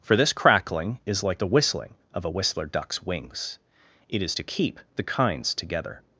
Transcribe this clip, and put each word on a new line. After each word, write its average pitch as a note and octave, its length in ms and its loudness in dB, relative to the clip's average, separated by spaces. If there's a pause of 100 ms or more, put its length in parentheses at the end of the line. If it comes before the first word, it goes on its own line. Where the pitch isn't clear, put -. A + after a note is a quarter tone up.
For - 140 6
this C3+ 180 4
crackling G2 720 4
is G2+ 180 -2
like F#2+ 180 0
the G2+ 80 0
whistling F2+ 460 2 (200)
of F#2 100 -6
a E2+ 60 -2
Whistler E2 380 -2
Duck's - 360 -6
wings: - 560 -8 (500)
it G2+ 140 -2
is E2+ 140 -4
to - 100 -6
keep - 340 -2 (180)
the - 80 -4
kinds A2+ 500 0
together. - 480 -6 (180)